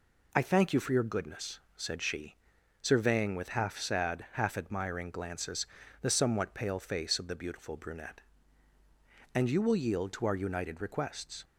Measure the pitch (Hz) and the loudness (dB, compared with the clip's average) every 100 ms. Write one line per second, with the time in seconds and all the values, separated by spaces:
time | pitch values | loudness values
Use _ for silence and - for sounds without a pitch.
0 | _ _ _ 147 131 185 185 135 - 127 | _ _ _ 2 6 4 6 2 4 2
1 | 113 101 78 78 - - _ - - 85 | 2 -2 -4 -10 -12 -12 _ -10 -6 -4
2 | - 76 76 _ _ _ _ _ - 127 | -4 -4 -8 _ _ _ _ _ 4 6
3 | 113 113 104 92 90 123 104 - - 98 | 6 4 2 -2 -2 -2 -2 -4 -2 0
4 | 87 85 - - 110 101 82 98 95 87 | 0 -2 -8 -2 -2 -2 -4 -4 -2 -4
5 | 87 85 87 85 - 90 - - - - | -6 -6 -6 -6 -6 -6 -6 -10 -20 -4
6 | 131 - 127 110 92 - 107 92 - 92 | 0 4 4 4 0 -2 -2 -2 -4 -6
7 | 80 - 87 87 87 - - 78 80 82 | -2 -2 -2 -6 -6 -8 -10 -8 -8 -10
8 | 76 - - _ _ _ _ _ _ _ | -12 -14 -20 _ _ _ _ _ _ _
9 | _ - - 127 123 156 220 220 123 92 | _ -20 -2 2 4 4 4 2 2 0
10 | 95 - 110 98 95 90 85 80 101 - | -2 0 0 2 0 -2 -4 -6 -4 -2
11 | 143 - - - - | -4 -6 -12 -14 -16